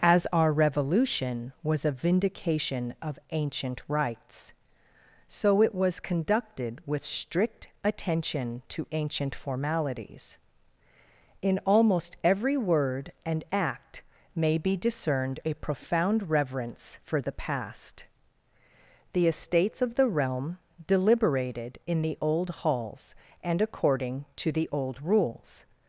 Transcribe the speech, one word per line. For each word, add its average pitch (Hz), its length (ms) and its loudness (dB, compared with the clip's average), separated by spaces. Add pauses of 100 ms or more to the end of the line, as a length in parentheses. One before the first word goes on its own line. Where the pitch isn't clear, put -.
As 175 300 6
our 160 180 4
Revolution 143 1080 0
was 151 240 -2
a 151 60 4
vindication 156 1120 0
of 156 160 -6 (120)
ancient 143 560 -4
rights, 147 640 -4 (800)
so 202 320 4
it 220 140 4
was 185 240 0
conducted 160 880 -2
with 143 160 -2
strict - 640 -4 (160)
attention 151 840 -2
to - 220 -6
ancient 151 440 -2
formalities. 143 1040 -4 (1040)
In 190 240 2
almost 202 560 4
every 214 340 2
word 147 540 0 (160)
and 160 240 -2
act 160 500 -4 (320)
may 160 220 2
be 190 180 0
discerned 135 720 -2
a 156 100 -2
profound 175 760 -2
reverence 135 760 -2
for 147 160 0
the 135 120 -4
past. - 720 -6 (1040)
The 175 160 4
Estates 175 540 2
of 240 140 0
the 269 120 4
Realm 143 480 0 (300)
deliberated 147 1000 2
in 165 140 0
the 160 220 -2
old 165 280 2
halls 123 640 -2 (300)
and 160 160 0
according 135 640 0 (120)
to - 140 0
the 156 220 0
old 131 300 -4
rules. 160 640 -2 (240)